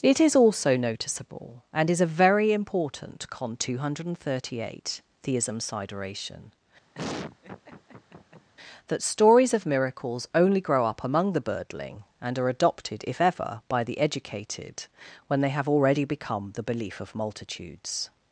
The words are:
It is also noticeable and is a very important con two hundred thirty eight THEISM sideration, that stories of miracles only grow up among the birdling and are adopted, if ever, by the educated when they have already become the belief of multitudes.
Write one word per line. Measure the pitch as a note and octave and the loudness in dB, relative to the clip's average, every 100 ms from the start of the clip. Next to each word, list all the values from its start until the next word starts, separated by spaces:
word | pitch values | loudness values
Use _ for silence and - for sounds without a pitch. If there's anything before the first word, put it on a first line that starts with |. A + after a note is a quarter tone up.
It | B3+ C#4 | 4 6
is | D#4+ | 6
also | C#4 A#3 - C#3+ B2+ | 8 6 6 2 2
noticeable | A#2+ A2 - - - - - A#2+ _ | 0 -4 -6 -8 -10 -16 -16 -20 _
and | D#3 D#3+ | 0 2
is | F3 | 2
a | E3+ | 2
very | D#3+ F#3 G#3 G#3+ | 6 4 6 2
important | G#3 G3+ F#3+ D3+ - - - - | 0 0 -2 -2 -6 -16 -14 -14
con | - B2 | -8 -8
two | A#2+ - B2 | -6 -4 -4
hundred | D3 D3 E3+ E3+ | -4 -6 -6 -6
thirty | D3+ C3 - A#2+ | -4 -6 -6 -8
eight | G#2+ - - - _ _ | -8 -8 -10 -10 _ _
THEISM | - B2+ A#2 A2 | -2 -2 -2 -6
sideration, | - A2 G2 G2+ G2 G2+ - E2+ - _ _ _ _ - - - - _ - - - - _ - _ - _ - _ _ - - - | -8 -8 -8 -8 -10 -10 -12 -14 -20 _ _ _ _ -10 -8 -8 -10 _ -20 -20 -20 -20 _ -20 _ -20 _ -20 _ _ -20 -20 -8
that | D#3 | -6
stories | - - G#3+ A#3+ C4 | -4 4 8 8 6
of | A3 | 2
miracles | E3+ C3+ C3 - B2+ B2 - | 0 0 0 -4 -8 -6 0
only | E3 F#3 G3 | 4 6 4
grow | F#3 C3+ | 2 2
up | A2+ G#2 | 2 0
among | C3 D3+ G3 | 0 0 2
the | E3 A2+ F#2+ | -2 -2 -6
birdling | F2 - C#2 A2 - _ | -6 -10 -10 -14 -20 _
and | B2 B2+ | -6 -2
are | B2+ | -2
adopted, | B2 E3+ - - G#2+ | 2 2 2 -10 -8
if | - - | -8 2
ever, | F3+ - - A2+ _ | 2 2 -8 -8 _
by | B2 | -2
the | A#2 - | -2 0
educated | D3+ C3+ - G#2 G#2+ - - - - _ - - _ | 0 -2 -8 -10 -10 -12 -12 -14 -18 _ -20 -20 _
when | C#3 | 0
they | C#3 | 0
have | D3 C#3+ | 0 2
already | D3 C3+ C#3+ | 4 4 4
become | C#3+ C#3+ - A2 G2+ G2+ | 0 -6 -4 -6 -6 -8
the | |
belief | A2+ A#2 G2+ - | -6 -6 -6 -10
of | G2+ | -10
multitudes. | A2 G#2+ - - - F2 D#2+ - - - _ _ | -6 -6 -8 -14 -14 -14 -14 -10 -8 -10 _ _